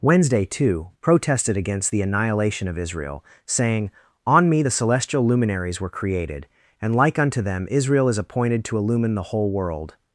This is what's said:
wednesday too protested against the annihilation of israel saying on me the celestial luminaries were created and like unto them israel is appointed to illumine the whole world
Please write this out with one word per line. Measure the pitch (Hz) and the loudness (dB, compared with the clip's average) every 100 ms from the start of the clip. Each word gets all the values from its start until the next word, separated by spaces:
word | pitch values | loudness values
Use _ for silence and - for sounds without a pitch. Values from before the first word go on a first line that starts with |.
wednesday | 131 180 156 117 | 4 4 4 2
too | 95 - 135 82 85 _ | 0 0 0 0 -6 _
protested | - 170 - 131 - | 2 2 4 -2 0
against | 101 95 98 - | -2 -2 -4 -2
the | 107 | -2
annihilation | 98 101 113 107 107 - 95 | 0 0 0 0 0 -2 -6
of | 85 | -4
israel | 85 82 71 71 _ - | -6 -6 -8 -10 _ -20
saying | - - 117 110 104 - _ _ | -6 -2 0 0 -4 -10 _ _
on | - 156 175 | 2 4 6
me | 156 | 2
the | 139 | 2
celestial | - 113 123 - 143 117 | 0 2 0 0 0 2
luminaries | 123 110 95 90 87 | 2 2 0 -4 -6
were | 92 | -8
created | - 98 92 80 71 - _ _ _ | -6 -2 -2 -4 -8 -12 _ _ _
and | 110 | -2
like | 117 143 - | 2 2 2
unto | 143 131 | 0 0
them | 98 92 92 | -2 -4 -2
israel | 139 131 139 131 | -2 2 2 2
is | 107 | 0
appointed | 92 127 120 117 107 | -4 -2 0 -2 -2
to | 110 | -2
illumine | 104 117 113 | 0 0 0
the | 104 - | -2 -4
whole | 110 104 | -2 -2
world | 98 90 78 78 _ _ | -2 -4 -6 -10 _ _